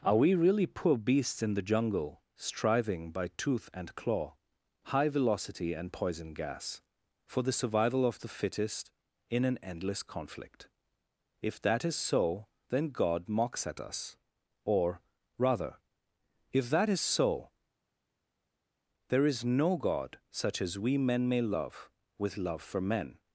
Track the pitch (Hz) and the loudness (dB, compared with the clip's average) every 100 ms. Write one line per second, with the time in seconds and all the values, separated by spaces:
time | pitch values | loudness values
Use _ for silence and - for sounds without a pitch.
0 | 95 110 151 185 175 208 175 - 180 127 | 4 6 6 6 4 4 0 0 2 2
1 | 107 139 123 - 110 101 95 107 113 95 | 4 2 2 -2 0 0 2 2 2 0
2 | 71 - _ _ - - 110 117 107 87 | -2 -8 _ _ -10 0 2 4 2 -4
3 | 82 90 90 - 143 123 - - 87 - | -4 -4 -6 -4 -2 -2 -4 -10 -10 -6
4 | - 101 76 - _ _ _ _ - 135 | -2 -2 -4 -10 _ _ _ _ -2 2
5 | 147 143 123 101 - - 85 80 90 - | 2 2 2 2 -2 -4 -4 -4 -6 -2
6 | 92 82 80 78 76 69 - - _ _ | -2 -2 -8 -6 -6 -6 -10 -12 _ _
7 | _ _ _ - 123 123 120 107 117 131 | _ _ _ -2 -2 -2 0 2 2 2
8 | 127 - - - 98 - 107 - - _ | 0 -2 -12 -4 -4 -2 -4 -6 -14 _
9 | _ _ _ 120 127 127 92 87 95 98 | _ _ _ 0 0 -2 -8 -6 -4 -4
10 | - 85 73 - - _ - _ _ _ | -8 -10 -10 -12 -14 _ -20 _ _ _
11 | _ _ _ _ 107 - 104 117 170 - | _ _ _ _ -6 -2 0 2 0 -4
12 | - 131 85 95 107 _ _ 127 156 123 | 0 2 2 -2 -10 _ _ -2 -2 0
13 | 90 85 90 107 120 - - 73 - - | 0 0 -2 0 0 -2 -8 -8 -10 -10
14 | - - _ _ _ _ - 101 87 90 | -12 -16 _ _ _ _ 0 2 2 -2
15 | _ _ _ - 127 117 73 - _ _ | _ _ _ 0 0 0 -4 -10 _ _
16 | _ _ _ _ _ 131 120 156 214 190 | _ _ _ _ _ -2 2 2 4 0
17 | - - 123 71 - _ _ _ _ _ | 0 2 2 0 -6 _ _ _ _ _
18 | _ _ _ _ _ _ _ _ _ _ | _ _ _ _ _ _ _ _ _ _
19 | _ 127 147 123 120 127 160 175 107 76 | _ 2 4 2 0 2 2 2 0 0
20 | 65 - _ - 107 - 92 95 113 139 | -4 -12 _ -4 -2 -2 -4 -2 0 2
21 | 127 123 123 123 117 87 67 - - _ | 2 2 2 0 0 -2 -4 -10 -20 _
22 | _ - 101 107 92 80 - 98 95 110 | _ -4 -4 -2 -4 -4 -4 -4 0 -2
23 | 69 55 _ | -4 -12 _